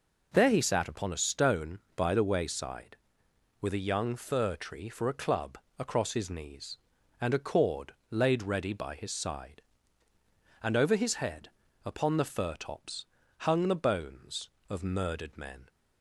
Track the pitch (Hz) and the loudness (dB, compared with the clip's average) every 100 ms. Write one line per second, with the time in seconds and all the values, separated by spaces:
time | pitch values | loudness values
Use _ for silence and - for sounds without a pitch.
0 | _ _ _ 185 262 208 - 92 85 78 | _ _ _ 6 6 6 4 2 0 -4
1 | 98 80 - - 139 90 78 95 _ - | -4 -2 -2 4 4 4 -2 -10 _ 0
2 | 87 107 98 92 82 - 65 62 - - | 2 4 4 2 0 -4 -6 -8 -14 -20
3 | _ _ _ _ _ _ 101 101 98 98 | _ _ _ _ _ _ -2 -2 2 2
4 | 120 123 - 135 107 82 - - 104 - | 0 -4 -2 0 0 -2 -8 -10 -10 -4
5 | 117 139 - 104 69 - _ - - 123 | -4 -2 0 0 -2 -14 _ -12 -2 0
6 | 107 120 92 85 73 69 - - _ _ | 0 -2 -4 -8 -10 -14 -14 -16 _ _
7 | _ _ 120 139 - 175 113 71 71 - | _ _ 0 0 2 2 4 0 -10 -20
8 | _ 110 131 127 98 98 92 104 67 73 | _ 2 4 2 2 -2 -2 -6 -8 -8
9 | 101 - 90 71 64 73 _ _ _ _ | -8 -6 -4 -6 -10 -20 _ _ _ _
10 | _ _ _ _ _ _ 113 117 151 214 | _ _ _ _ _ _ 0 4 4 4
11 | 233 - 113 87 - _ _ _ - - | 2 0 -4 -6 -18 _ _ _ -12 -2
12 | 156 156 143 - 87 78 - - - - | 0 2 0 -2 -4 -4 -10 -12 -12 -14
13 | - _ _ _ - 165 185 180 127 92 | -14 _ _ _ 0 2 2 2 2 2
14 | 71 67 - - - _ _ 95 92 92 | -2 -12 -12 -10 -12 _ _ -4 -2 0
15 | 90 82 78 - 69 65 65 _ _ _ | -2 -4 -8 -10 -14 -14 -20 _ _ _